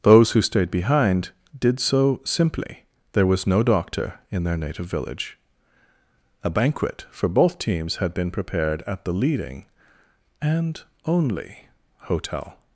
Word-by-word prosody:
Those 110 Hz, +2 st, +10 dB
who 115 Hz, -, +5 dB
stayed 95 Hz, -5 st, +1 dB
behind 95 Hz, -2 st, +2 dB, 0.3 s
did 125 Hz, 0 st, +2 dB
so 135 Hz, +1 st, +3 dB
simply 165 Hz, -2 st, -1 dB, 0.3 s
there 95 Hz, -, +4 dB
was 95 Hz, 0 st, +2 dB
no 95 Hz, +2 st, +4 dB
doctor 110 Hz, -7 st, 0 dB
in 90 Hz, -, -2 dB
their 85 Hz, -1 st, -1 dB
native 80 Hz, +2 st, -6 dB
village. 85 Hz, -, -6 dB, 1.1 s
A -, -, 0 dB
banquet 115 Hz, -, -1 dB
for -, -, -1 dB
both 175 Hz, -, +4 dB
teams 85 Hz, -6 st, -2 dB
had 90 Hz, -3 st, -2 dB
been 90 Hz, -1 st, -2 dB
prepared 85 Hz, -6 st, -2 dB
at 95 Hz, -3 st, -6 dB
the 90 Hz, -, -2 dB
leading 100 Hz, -, -2 dB, 0.7 s
(and 160 Hz, +1 st, -1 dB, 0.2 s
only) 160 Hz, -, -1 dB, 0.4 s
hotel. -, -, -4 dB
100 Hz, 135 wpm, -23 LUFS, 90-135 Hz, 1.1 s, Those